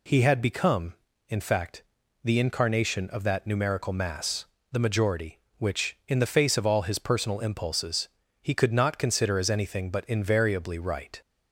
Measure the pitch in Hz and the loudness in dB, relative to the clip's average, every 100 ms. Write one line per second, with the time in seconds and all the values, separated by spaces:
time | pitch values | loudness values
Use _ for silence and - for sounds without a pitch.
0 | - 139 127 135 117 - 185 107 85 - | 2 4 6 4 0 2 2 2 -2 -12
1 | _ _ _ 107 - 101 85 - _ _ | _ _ _ -6 0 -2 -2 -12 _ _
2 | _ _ 117 117 123 - 120 113 110 - | _ _ 0 2 2 2 2 2 0 -2
3 | 92 101 101 95 107 104 101 98 - 95 | -4 -2 0 -2 -2 -2 0 -2 -2 -2
4 | 90 76 - - - _ _ 123 117 101 | -4 -4 -6 -6 -10 _ _ -2 0 2
5 | 107 85 82 - _ _ 107 - - - | 0 0 -8 -14 _ _ -2 -2 -6 -8
6 | - 131 120 156 143 - 107 107 92 104 | -2 0 4 4 4 2 2 0 0 -4
7 | - 120 113 101 113 101 85 - - - | -2 -2 0 -4 -4 -4 -4 -4 -4 -6
8 | - _ _ _ - 139 123 120 139 - | -6 _ _ _ -6 2 2 4 0 0
9 | 127 - 107 95 92 107 101 98 92 98 | -2 0 0 0 0 0 -2 -4 -4 -4
10 | - 110 98 110 113 92 85 85 87 73 | -2 -2 2 2 4 0 -4 -4 -4 -6
11 | - - _ _ _ | -8 -18 _ _ _